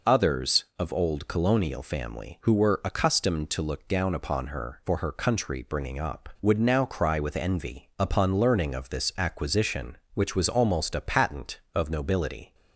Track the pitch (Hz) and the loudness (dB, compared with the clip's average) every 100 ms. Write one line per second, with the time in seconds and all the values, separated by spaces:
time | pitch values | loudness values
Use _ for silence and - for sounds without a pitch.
0 | - 127 92 65 64 - - - 82 73 | 4 4 4 2 0 0 -2 -6 -4 0
1 | 85 76 - 90 87 113 82 62 - 76 | 0 0 -2 0 4 4 2 -4 -6 -6
2 | 58 57 53 - - 104 104 98 - - | -6 -8 -12 -2 2 4 4 2 -2 0
3 | 151 - - 80 76 - 78 73 - 92 | 2 2 0 -2 -2 -4 -4 -6 -2 0
4 | 95 85 - 69 67 73 58 - - 85 | 0 -2 -2 -4 -4 -8 -8 -8 -4 -2
5 | 76 - - 113 - 65 - 76 67 67 | -2 -2 -2 -2 -2 -6 -4 -4 -4 -4
6 | 76 - - - 101 107 117 131 131 - | -4 -6 -14 -2 2 4 4 2 0 0
7 | 80 78 73 71 87 92 60 - _ - | 0 2 -2 -2 0 0 -2 -10 _ -4
8 | 98 - 95 95 120 113 73 65 - 67 | 2 4 4 4 4 4 0 -4 -6 -6
9 | - - 90 - 73 101 107 - 60 - | -4 -2 -4 -2 0 0 0 -4 -8 -14
10 | _ - 98 95 85 123 117 85 - 73 | _ -2 0 0 0 2 2 2 0 -4
11 | - 143 127 71 - - _ 87 78 78 | 0 0 0 -2 -10 -14 _ -4 -2 -2
12 | 73 92 71 65 - _ _ | 0 0 0 -6 -14 _ _